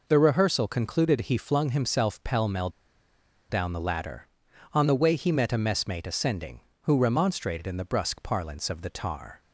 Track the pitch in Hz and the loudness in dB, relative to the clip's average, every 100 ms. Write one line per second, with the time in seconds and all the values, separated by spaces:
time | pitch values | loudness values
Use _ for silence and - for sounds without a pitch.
0 | _ 151 151 131 190 - 110 - 110 - | _ 6 6 6 2 2 -2 -2 0 0
1 | 160 135 - 117 - 143 151 135 120 - | 2 2 2 -2 0 0 0 -2 -2 0
2 | 110 - - 117 110 95 90 - _ _ | 0 -2 -2 0 0 0 -4 -6 _ _
3 | _ _ _ _ _ 104 90 85 85 82 | _ _ _ _ _ -4 -2 -2 -2 -2
4 | 78 58 - _ _ - - 151 147 135 | -6 -12 -16 _ _ -20 -2 0 2 4
5 | 160 165 180 151 120 113 110 101 - 87 | 2 2 0 0 0 0 0 -2 -4 -6
6 | 87 - 139 95 78 60 _ _ - 139 | -6 -4 -2 -4 -8 -14 _ _ 0 2
7 | 123 127 190 - 98 85 90 90 92 113 | 4 4 0 0 -4 -4 -4 -6 -2 -2
8 | 87 - - 104 80 76 - 82 87 - | -2 -6 -4 -4 -4 -8 -8 -6 -8 -6
9 | 92 73 60 - _ | -6 -6 -10 -18 _